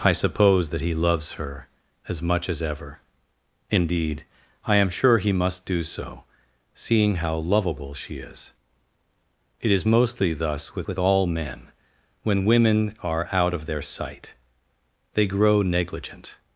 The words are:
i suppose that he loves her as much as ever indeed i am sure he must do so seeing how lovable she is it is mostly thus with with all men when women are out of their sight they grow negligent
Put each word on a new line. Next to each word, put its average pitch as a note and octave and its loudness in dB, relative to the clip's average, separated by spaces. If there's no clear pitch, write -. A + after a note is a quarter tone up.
i F#2+ 6
suppose F#2 2
that D#2+ -4
he E2 -2
loves E2 0
her C#2 -10
as E2+ -4
much E2+ 0
as D#2+ -4
ever D2+ -6
indeed E2 0
i G#2 4
am G2 4
sure A#2 4
he G2+ 0
must F#2 0
do F2 -2
so C2+ -8
seeing G#2 2
how E2 -2
lovable D#2+ 0
she D2 -10
is - -14
it A#2 -2
is F#2+ 2
mostly A2 2
thus D2+ -4
with F2 -6
with F2+ -6
all F#2+ 2
men D#2+ -6
when G2 0
women G#2+ 2
are E2 -2
out F2+ 2
of D#2+ -6
their D2+ -4
sight - -8
they G#2+ 2
grow G#2 4
negligent F2 -4